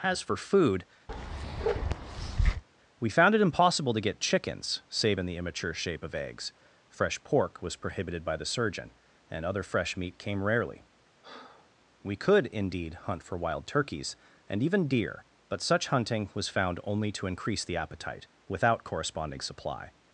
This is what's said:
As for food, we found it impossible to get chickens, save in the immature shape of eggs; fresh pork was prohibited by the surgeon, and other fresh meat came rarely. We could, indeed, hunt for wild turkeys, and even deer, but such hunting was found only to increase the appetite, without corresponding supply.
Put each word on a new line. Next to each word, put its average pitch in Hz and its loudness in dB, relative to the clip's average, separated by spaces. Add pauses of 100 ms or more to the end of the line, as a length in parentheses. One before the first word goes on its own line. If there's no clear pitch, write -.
As 185 2
for - 0
food, 113 4 (2250)
we 113 2
found 180 8
it 220 4
impossible 170 4
to 107 2
get 98 0
chickens, - -2
save 104 2
in 90 -2
the 87 -4
immature 87 -4
shape 80 -4
of 78 -8
eggs; 65 -8 (380)
fresh - -2
pork 110 0
was 85 -6
prohibited 85 -6
by 80 0
the 76 -6
surgeon, 104 -4 (380)
and 82 -6
other 95 -2
fresh - -2
meat 90 -6
came 101 -4
rarely. 104 0 (1200)
We 98 -4
could, 190 4
indeed, 90 -4 (100)
hunt 87 -4
for 90 -8
wild 80 -2
turkeys, 143 -2 (320)
and 104 -2
even 170 2
deer, 101 0 (240)
but 98 -4
such 175 2
hunting 113 0
was 101 -4
found 92 0
only 107 0
to - -6
increase 92 -4
the 87 -4
appetite, - -8 (200)
without 113 2
corresponding 78 -4
supply. - -8 (180)